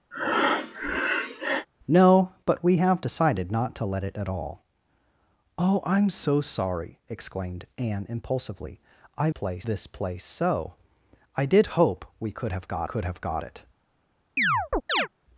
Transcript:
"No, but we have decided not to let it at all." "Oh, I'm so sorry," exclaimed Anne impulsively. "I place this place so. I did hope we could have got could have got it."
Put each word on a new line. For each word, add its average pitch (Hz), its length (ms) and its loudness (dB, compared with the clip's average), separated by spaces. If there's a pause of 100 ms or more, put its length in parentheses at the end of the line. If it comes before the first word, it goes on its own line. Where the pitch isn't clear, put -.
(1900)
"No, 185 420 8 (160)
but - 160 0
we 180 160 4
have 185 240 2
decided 104 520 0
not 113 240 -2
to 113 100 -2
let 95 180 -2
it 98 140 -6
at 98 100 -4
all." 80 380 -8 (920)
"Oh, 185 280 2
I'm 196 240 4
so 147 320 2
sorry," 92 680 -4
exclaimed 90 600 -6 (100)
Anne 104 320 -2
impulsively. - 720 -6 (360)
"I 156 120 2
place 92 380 -4
this 110 240 -2
place 90 380 -6
so. 113 480 -2 (640)
I 139 80 2
did 196 320 4
hope 135 280 2 (140)
we 110 140 -4
could 113 180 -4
have 92 160 -4
got 85 220 -2
could 107 180 -4
have 87 160 -6
got 80 220 -2
it." - 220 -14 (1700)